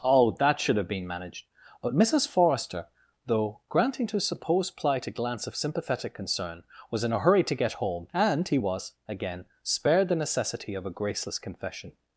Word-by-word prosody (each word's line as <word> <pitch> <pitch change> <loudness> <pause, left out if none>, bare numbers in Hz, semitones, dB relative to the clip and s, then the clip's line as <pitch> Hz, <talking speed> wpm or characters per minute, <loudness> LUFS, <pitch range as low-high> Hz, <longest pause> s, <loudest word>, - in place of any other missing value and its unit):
Oh, 130 -3 +7
that 145 +1 +4
should - - +2
have 100 -4 0
been 95 -3 -4
managed." 90 0 -8 0.4
But - - -2
Missus 260 +7 +5
Forrester, 160 - +2 0.4
though 110 -2 0
granting 250 -2 +1
to 215 - -5
his 200 - +2
supposed 180 +3 -1
plight 140 -6 0
a - - -4
glance 120 -1 -4
of - - -9
sympathetic - - -3
concern, 85 -1 -4 0.3
was 115 0 -2
in 115 - 0
a 115 - +1
hurry 180 0 +6
to 145 - -1
get - - 0
home 85 -1 -4
and 185 -3 +2
he 145 - +2
was, 95 -7 -2 0.2
again, 90 -1 -6 0.2
spared 180 +5 +3
the 180 - +2
necessity 120 -8 -2
of 95 0 -7
a 95 - -5
graceless 105 +3 -3
confession. - - -10
125 Hz, 185 wpm, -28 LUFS, -, 0.4 s, Oh